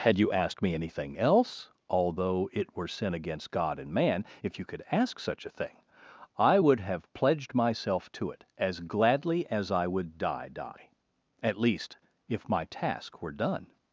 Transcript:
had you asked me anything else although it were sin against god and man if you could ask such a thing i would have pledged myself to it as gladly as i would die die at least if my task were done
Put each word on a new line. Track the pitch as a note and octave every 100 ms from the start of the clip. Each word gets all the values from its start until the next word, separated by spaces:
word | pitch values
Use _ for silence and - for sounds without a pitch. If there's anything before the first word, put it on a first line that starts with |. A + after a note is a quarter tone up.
had | A#2 G2
you | G2+
asked | G2 E2+ -
me | G2
anything | D#2+ D#2+ - C#2+
else | D2 A#2+ G#3 B3 - - _ -
although | F#2 F2 E2+ F#2 F#2 G2
it | G#2+ -
were | - F2
sin | - G2+
against | D#3+ E2+ D#3 -
god | F#3+ E3 C#3
and | C#3
man | F#3 E3+ F2+ - -
if | - -
you |
could | - D#3 -
ask | F#3 B3 -
such | - -
a | -
thing | - - - _ - - - - -
i | A2+ G3
would | D#3 B2+
have | F#2+ F2+ _
pledged | - C3 D#3 C3+
myself | B2+ A#2 A2+ - F#2 -
to | - F#2
it | - - -
as | F#2+ F2
gladly | E2+ G#2 A2 C#3 E3 E3+ -
as | G#2+ F#2+
i | F#2 F2
would | F#2+ E2+ D#2+
die | F2 B2+ B2+
die | - C2+ - - _ _ _ _ _
at | A#2 G2+
least | A#2+ F2+ - - _ _ -
if | A2 -
my | F#2
task | D#2+ - D#3+ - - -
were | E2
done | D2 C3 F#3 - _ _